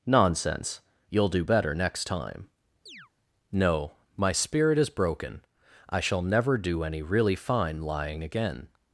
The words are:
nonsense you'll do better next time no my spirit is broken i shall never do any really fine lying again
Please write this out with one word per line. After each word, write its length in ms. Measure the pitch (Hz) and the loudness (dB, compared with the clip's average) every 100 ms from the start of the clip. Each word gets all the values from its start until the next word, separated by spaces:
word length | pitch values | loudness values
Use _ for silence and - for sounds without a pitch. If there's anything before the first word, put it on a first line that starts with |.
| - | 6
nonsense 720 | 127 92 80 82 71 - - _ _ _ | 6 6 4 -2 -4 -8 -12 _ _ _
you'll 180 | 104 101 | 2 2
do 140 | 90 | 2
better 340 | 82 110 78 | 2 2 2
next 300 | 78 90 - | -2 -2 -4
time 480 | - 90 53 50 98 _ _ _ - - - _ _ _ _ | -6 -6 -6 -12 -18 _ _ _ -20 -20 -20 _ _ _ _
no 400 | 98 92 78 73 _ _ - | 2 2 2 -4 _ _ -2
my 160 | 95 | 0
spirit 460 | - - 156 156 151 | 0 -2 0 2 2
is 120 | 143 | 0
broken 540 | - 90 78 65 52 _ _ _ - - | 0 -2 -2 -8 -12 _ _ _ -20 -6
i 120 | 92 | -4
shall 220 | - 95 | 0 0
never 360 | 90 107 123 127 | 2 2 2 0
do 240 | 90 85 | 0 -2
any 200 | 80 78 | -2 -6
really 340 | 76 107 107 92 | 0 2 2 0
fine 460 | - 123 82 78 | -2 -2 -2 -4
lying 380 | 78 76 76 76 | -4 -4 -4 -6
again 460 | 80 110 110 62 - _ _ | -6 -4 -4 -6 -14 _ _